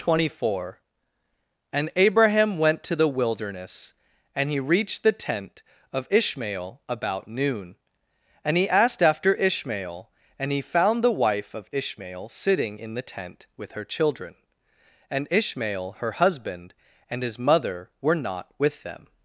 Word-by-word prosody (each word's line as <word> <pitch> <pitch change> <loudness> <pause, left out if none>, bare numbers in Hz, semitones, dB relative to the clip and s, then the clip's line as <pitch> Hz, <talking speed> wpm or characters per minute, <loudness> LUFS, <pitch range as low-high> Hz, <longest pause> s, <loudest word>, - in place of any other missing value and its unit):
Twenty 160 -3 +1
four, 95 -3 -3 0.9
And 145 +3 -1
Abraham 215 +1 +6
went 155 0 +3
to 170 - 0
the 160 0 +4
wilderness, 110 -8 -3 0.4
and 140 +1 0
he 145 -2 -1
reached 170 +10 +1
the 220 - +7
tent 100 - -6 0.3
of 130 -1 -3
Ishmael 115 - +1
about 110 -5 -4
noon, 115 -6 -3 0.7
and 155 +3 +2
he 185 +2 +4
asked 240 +4 +4
after 185 +5 +5
Ishmael, 100 - -1 0.3
and 135 +1 -2
he 140 - +1
found 200 - +2
the 245 - +6
wife 105 - 0
of 105 -4 -10
Ishmael 100 -8 -5
sitting 115 - 0
in 110 +1 -10
the 125 - -5
tent 90 -8 -11
with - - -11
her 105 - -8
children, 155 +3 -2 0.7
and 135 +1 -3
Ishmael 110 - 0
her 115 -2 -3
husband 125 - 0 0.4
and 125 +1 -5
his 120 -3 -3
mother 125 - +1
were 155 +5 +3
not 95 - -7
with 145 0 0
them. - - -13
135 Hz, 145 wpm, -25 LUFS, 105-170 Hz, 0.9 s, the